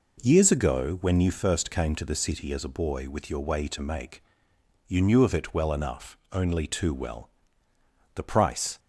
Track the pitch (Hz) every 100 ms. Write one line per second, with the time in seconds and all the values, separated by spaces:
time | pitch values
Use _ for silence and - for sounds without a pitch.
0 | _ - 120 175 202 156 85 65 64 87
1 | 92 87 90 - 98 85 - - 80 76
2 | 76 73 - 80 71 69 73 65 80 65
3 | 67 73 - 76 71 78 73 - 71 78
4 | - - _ _ _ _ _ _ _ 90
5 | 98 120 117 80 - 80 78 73 73 60
6 | - - _ 95 90 85 76 - 85 65
7 | 62 57 - _ _ _ _ _ _ _
8 | _ - - 110 87 - - -